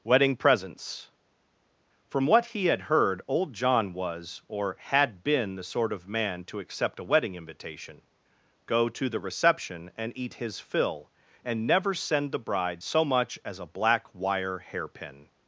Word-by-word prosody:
Wedding 135 +3 +6
presents! - - +1 1.0
From 135 -1 0
what 230 +9 +6
he 215 -5 -3
had 170 - +2
heard, 95 -12 +4
old 145 +1 0
John 115 -5 +2
was 85 -1 -6
or 100 -3 -3
had 140 -10 +2
been 120 -11 +1
the 95 - -9
sort 110 +5 -1
of 90 -2 -10
man 100 -4 -2
to - - -8
accept - - -3
a - - -8
wedding 90 - +3
invitation, 80 -2 -12 0.6
go 115 0 +2
to 130 +3 -3
the 110 - -3
reception 90 - +1
and 115 +1 -5
eat 125 -1 -6
his 115 -4 -6
fill, - - -2 0.3
and 115 -2 -2
never 195 +1 +4
send 145 -5 0
the - - -2
bride 90 -6 -3
so 160 - +2
much 130 -5 +1
as 95 -1 -9
a 90 - -9
black 110 +8 +2
wire 95 -1 -2
hairpin. 70 -3 -10
115 Hz, 165 wpm, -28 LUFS, 95-135 Hz, 1.0 s, Wedding